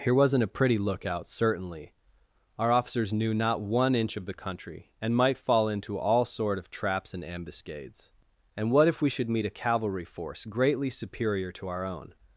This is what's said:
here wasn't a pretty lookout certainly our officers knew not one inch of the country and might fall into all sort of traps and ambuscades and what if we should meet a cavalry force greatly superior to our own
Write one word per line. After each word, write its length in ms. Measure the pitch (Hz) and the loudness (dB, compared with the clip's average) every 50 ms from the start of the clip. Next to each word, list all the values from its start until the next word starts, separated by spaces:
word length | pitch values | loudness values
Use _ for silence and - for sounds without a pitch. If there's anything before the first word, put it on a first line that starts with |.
| - | 2
here 120 | 123 123 | 4 6
wasn't 280 | 131 139 135 135 127 113 | 6 6 6 6 4 2
a 40 | |
pretty 320 | 101 _ - 135 127 120 104 | 2 _ 0 2 4 4 2
lookout 480 | 101 101 95 - - 98 87 85 87 | 2 -2 -2 -2 -4 -4 -4 -4 -6
certainly 640 | - - - 117 113 107 87 92 90 85 78 73 - _ _ _ _ _ _ _ _ _ _ _ _ _ | -8 -4 0 2 2 2 0 -6 -8 -10 -12 -14 -16 _ _ _ _ _ _ _ _ _ _ _ _ _
our 140 | - 113 117 | -2 2 4
officers 420 | 120 123 123 - - 123 113 95 107 | 4 2 2 0 -2 -2 0 0 0
knew 220 | 107 110 113 110 | 0 0 0 0
not 260 | 110 113 113 117 85 | 2 2 0 0 -2
one 320 | 107 101 110 123 127 131 127 | -2 0 2 2 2 4 2
inch 240 | 117 113 104 - | 2 0 -2 -4
of 80 | 104 92 | -6 -8
the 80 | 92 92 | -8 -10
country 560 | - - 98 92 - - 90 80 82 - _ _ _ | -8 -8 -8 -8 -8 -10 -14 -14 -14 -16 _ _ _
and 160 | 107 110 117 | -2 0 2
might 220 | 120 127 135 131 | 4 4 2 0
fall 300 | - _ - 123 113 110 | -2 _ 2 4 4 4
into 320 | 107 107 101 101 - 101 82 | 2 0 -4 -4 -6 -6 -2
all 260 | 65 101 113 120 123 | 2 2 4 4 2
sort 320 | - - - 110 104 101 | 0 -2 -2 -2 -2 -2
of 140 | 95 87 - | -2 -4 -10
traps 420 | - - - 98 95 95 - - - | -10 -4 -2 0 -2 -2 -4 -6 -10
and 100 | 90 80 | -10 -8
ambuscades 880 | 78 87 87 87 80 - - - - 78 73 67 64 - - - - _ _ _ _ _ _ _ _ _ | -8 -8 -8 -8 -8 -10 -12 -10 -10 -10 -10 -10 -12 -16 -18 -20 -20 _ _ _ _ _ _ _ _ _
and 140 | 107 107 113 | -4 0 4
what 160 | 123 143 156 | 6 6 6
if 160 | 170 156 - 151 | 6 4 2 0
we 80 | 143 | 0
should 180 | - - 120 113 | 0 0 -2 0
meet 160 | 113 113 104 | 0 0 0
a 60 | 101 | -2
cavalry 540 | - - - 120 117 117 110 104 95 92 87 | -6 -2 0 0 0 2 0 -2 -4 -4 -8
force 400 | - - - 82 76 73 - | -10 -10 -10 -10 -8 -8 -10
greatly 460 | - 110 98 117 127 143 147 127 139 131 | -10 -8 0 2 2 2 2 2 -2 -4
superior 640 | 117 - 110 98 - - 120 110 104 95 92 90 | -4 -6 -10 -10 -4 -2 0 0 0 0 -2 -6
to 180 | 90 - 98 | -8 -8 -6
our 160 | 92 90 92 92 | -6 -4 -4 -4
own 300 | 95 92 76 65 - - _ - _ _ | -4 -6 -8 -10 -16 -20 _ -20 _ _